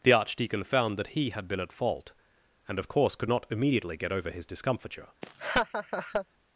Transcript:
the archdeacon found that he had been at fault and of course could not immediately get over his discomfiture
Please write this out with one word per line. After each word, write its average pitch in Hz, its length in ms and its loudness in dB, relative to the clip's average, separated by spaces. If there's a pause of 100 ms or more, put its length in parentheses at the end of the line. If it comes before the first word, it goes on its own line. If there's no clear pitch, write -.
the 127 100 10
archdeacon 110 500 2
found 113 340 2
that - 180 -6
he 147 140 0
had 101 180 -8
been 92 120 -2
at 90 140 -6
fault 104 400 -4 (540)
and 98 120 -2
of 92 80 -6
course 135 280 2
could 113 140 -4
not 120 240 0
immediately 110 460 0
get 90 160 -2
over 87 180 -2
his 82 160 -10
discomfiture - 640 -6 (1500)